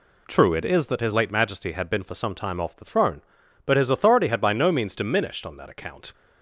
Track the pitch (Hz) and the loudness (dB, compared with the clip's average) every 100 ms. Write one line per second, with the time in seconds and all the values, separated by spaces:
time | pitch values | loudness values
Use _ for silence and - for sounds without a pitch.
0 | _ _ - - 107 80 - 180 139 123 | _ _ -2 4 4 2 0 0 0 -2
1 | 117 107 104 104 113 98 92 82 87 104 | 0 0 0 0 0 -2 -8 -6 -2 -4
2 | - 90 110 92 101 87 85 - - 220 | -4 -6 -6 -4 -6 -4 -6 -8 -4 0
3 | 175 73 _ _ _ _ - 135 127 131 | 0 -2 _ _ _ _ 0 2 2 4
4 | 208 247 151 113 104 107 170 151 104 - | 4 4 2 2 2 2 2 2 -2 -4
5 | 104 180 - - 87 73 69 - - 69 | -2 -2 -2 -8 -12 -14 -16 -14 -14 -14
6 | - _ _ _ | -18 _ _ _